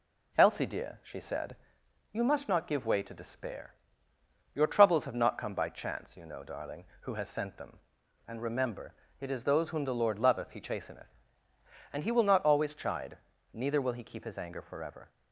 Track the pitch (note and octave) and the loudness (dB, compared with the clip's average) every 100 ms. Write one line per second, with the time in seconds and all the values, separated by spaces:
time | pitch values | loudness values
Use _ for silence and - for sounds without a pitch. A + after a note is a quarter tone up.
0 | _ _ _ - G3 - A#2+ G2 A1 - | _ _ _ 6 6 6 -2 -2 -4 -10
1 | - F#2 - B1+ G1+ - - _ _ _ | -12 -12 -4 -4 -4 -10 -20 _ _ _
2 | _ G#3+ A#3+ C#4+ - F3 - C#3+ A2+ G2+ | _ -2 0 0 2 0 0 -2 2 0
3 | G2 E2 F2 - E2 A1 - _ _ _ | 0 -10 -12 -8 -8 -8 -12 _ _ _
4 | _ _ _ _ _ C#3 D3+ - G3+ E3 | _ _ _ _ _ 0 0 8 8 8
5 | B2+ A#2 A#2 - G#2+ F#2 E2 - A2+ D#2 | 2 4 4 2 -4 -2 -2 -2 -6 -6
6 | - F#2 E2 C#2+ C#2+ C#2+ D2 D#2 - - | -10 -14 -10 -10 -8 -8 -8 -10 -14 -12
7 | - A2 G2+ - G2+ - C2 - _ _ | -6 -6 -4 -6 -6 -8 -16 -16 _ _
8 | _ _ - A#2 A#2 A#2 B2+ F#2 D2 _ | _ _ -12 -6 -4 -2 -2 -4 -12 _
9 | _ _ C3+ C3 C#3+ D3 E3 D#3+ C#3 A#2+ | _ _ -6 -4 2 2 2 -2 -2 0
10 | A#2 G#2 B2+ G#2+ F2 G#2+ - G#2+ - - | 0 4 4 4 -4 -10 -6 -6 -6 -16
11 | - - _ _ _ _ _ - - C#3+ | -20 -20 _ _ _ _ _ -20 -8 -6
12 | E3 A#3+ G3+ F#3+ D3+ D3 D3+ - A2 E2 | 0 2 4 4 6 4 2 -2 -2 -2
13 | C2 - _ _ _ G#2+ C3 C#3+ B2+ A#2+ | -6 -12 _ _ _ -4 0 2 0 -4
14 | A2+ A2+ A2+ G2 F2 E2+ - E2 D#2 - | -8 -10 -8 -8 -8 -8 -10 -8 -8 -10
15 | - _ _ | -20 _ _